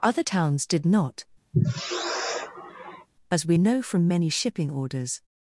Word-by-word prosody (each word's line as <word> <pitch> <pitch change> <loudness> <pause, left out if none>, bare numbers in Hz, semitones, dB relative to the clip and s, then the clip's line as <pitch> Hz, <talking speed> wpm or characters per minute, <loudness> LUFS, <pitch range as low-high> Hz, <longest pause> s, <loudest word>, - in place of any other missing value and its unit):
Other 250 +9 +3
towns 160 - +1
did 170 -2 0
not, 175 - +2 2.0
as 170 -3 +1
we 170 0 +4
know 230 +8 +4
from 180 -8 +1
many 175 -2 +2
shipping 175 - -1
orders. 135 -2 -5
170 Hz, 120 wpm, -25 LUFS, 145-200 Hz, 2.0 s, we